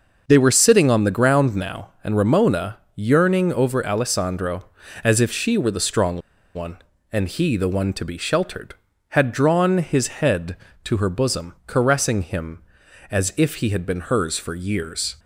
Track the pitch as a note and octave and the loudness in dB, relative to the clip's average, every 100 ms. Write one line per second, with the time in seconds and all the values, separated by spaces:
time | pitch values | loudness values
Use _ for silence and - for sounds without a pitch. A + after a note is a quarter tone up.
0 | _ _ - C#3+ C3 - - A3 C#3+ A2+ | _ _ 4 6 6 4 6 6 6 4
1 | G#2 F#2+ B2+ C#3 C3+ G2 F2+ G#2+ A2 _ | 2 2 2 4 2 -2 -6 -10 -16 _
2 | - G#2 G#2 E3+ A3+ F2+ F#2+ - _ - | -4 0 2 4 2 0 -4 -10 _ -8
3 | G#2+ D3 F#3 F#3 F3+ A#2+ C3 B2+ G#2+ G#2 | 2 2 4 2 0 0 0 0 -2 -4
4 | A#2+ - F#2 F#2 F2+ F2 - _ - - | -2 -2 -4 -4 -6 -6 -10 _ -20 -2
5 | A2+ A2 A#2+ - - A#3 A#2+ G2 - - | 0 2 2 0 -2 0 0 -2 -2 0
6 | F#2 F2 - _ _ F2 E2+ E2+ _ _ | 0 -2 -12 _ _ -12 -12 -12 _ _
7 | _ A2 F#2 - F3 G#2 F#2 G2 G2 F#2 | _ -4 -4 -2 -2 0 -2 0 -2 -4
8 | E2+ F2 - D#3+ F#3 - - - _ _ | -8 -8 -2 -2 -2 -10 -16 -20 _ _
9 | _ D3+ C3 A2+ D3 E3+ F3+ F#3 D#3 C#3+ | _ 0 0 2 2 4 2 0 0 -2
10 | - - D3 F2+ E2+ F2 - _ - G#2+ | -2 -2 0 0 -4 -14 -18 _ -4 -2
11 | G2 F2+ C3 - E2+ - - C3 B2 C#3 | 0 0 -2 -2 -10 -18 -2 0 2 2
12 | - G#2+ F2 F#2 D#2+ D#2+ _ _ _ - | 0 -2 -2 -6 -6 -14 _ _ _ -20
13 | - G2+ F#2 - D3 - A#2 G2 F2+ F2+ | -4 -2 -2 0 -2 0 -4 -4 -4 -6
14 | - A#2+ E2 - - E2+ F#2 G2+ D#2+ - | -2 -2 0 -4 -8 -8 -4 -4 -6 -8
15 | - - | -8 -8